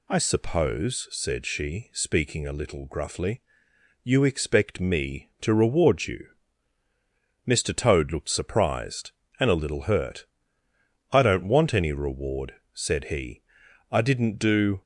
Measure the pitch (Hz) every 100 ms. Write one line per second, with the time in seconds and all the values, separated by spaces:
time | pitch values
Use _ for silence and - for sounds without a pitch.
0 | _ 190 - - - 87 73 57 107 -
1 | - - - 62 - - 76 92 - -
2 | - 92 76 80 71 71 73 73 69 76
3 | 73 - 90 123 _ _ _ _ _ _
4 | 120 131 139 - - 104 - - 90 82
5 | 69 67 _ _ - 110 113 151 160 85
6 | - 58 - _ _ _ _ _ _ _
7 | _ _ _ _ - 120 - 90 120 92
8 | 71 76 - - - 113 87 64 50 -
9 | - _ _ _ - 85 73 73 73 98
10 | 64 - - _ _ _ _ _ _ _
11 | _ 131 120 92 92 135 160 107 80 71
12 | 71 65 69 67 67 - _ - - 76
13 | - 76 62 57 _ _ - _ _ 110
14 | 113 127 113 98 110 107 104 95